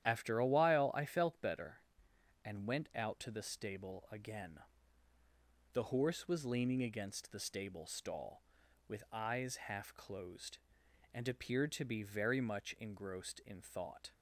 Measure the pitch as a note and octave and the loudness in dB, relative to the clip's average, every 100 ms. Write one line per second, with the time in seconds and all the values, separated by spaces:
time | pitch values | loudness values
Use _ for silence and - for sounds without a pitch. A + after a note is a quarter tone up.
0 | A#2 A#2 - A2+ B2+ C#3+ E3 D3+ C#3+ - | 4 2 2 4 6 6 8 8 6 2
1 | D3 F3 E3+ - G2+ E2 D#2+ - _ - | 0 2 2 2 -2 -2 -6 -12 _ -20
2 | - _ _ _ G#2+ G#2 G2+ C3+ D#3 A#2+ | -20 _ _ _ -6 -4 0 0 0 -2
3 | A2 - - G#2+ - - G#2+ G2 F#2+ F#2+ | -2 -2 -4 -4 -6 -4 -4 -4 -6 -8
4 | - G#2+ G#2+ G#2+ F2 D2+ - _ _ _ | -8 -10 -6 -6 -8 -12 -18 _ _ _
5 | _ _ - _ _ _ _ B2 A#2 C3 | _ _ -20 _ _ _ _ -2 2 2
6 | D3 F3 - E3+ C3 B2 B2 B2+ A#2+ G#2+ | 2 2 -2 -2 2 2 4 2 0 -2
7 | G2 - - G#2 - G2 G2 F#2+ D#2+ - | -4 -6 -8 -6 -4 -2 -4 -6 -8 -6
8 | - E2 A#1 - _ - - _ - G#2+ | -4 -4 -6 -10 _ -20 -20 _ -8 -8
9 | - A2 A2 B2 B2+ B2 - G2+ A2 - | -4 -2 0 2 0 -4 -4 -6 -6 -12
10 | - G2 F2+ - - - _ _ _ - | -8 -6 -6 -10 -12 -14 _ _ _ -20
11 | - A#2+ A#2+ B2 - B2 D3+ - C3 A2 | -10 -2 -2 -2 0 2 2 0 -2 -2
12 | G2+ G#2 G#2+ C3+ A#2+ G2+ - - A2 F#2+ | 0 2 4 4 4 0 -4 -8 -8 -6
13 | G2 F#2 - - - F#2 - - F2 - | -6 -6 -6 -12 -12 -12 -8 -4 -4 -6
14 | - _ | -16 _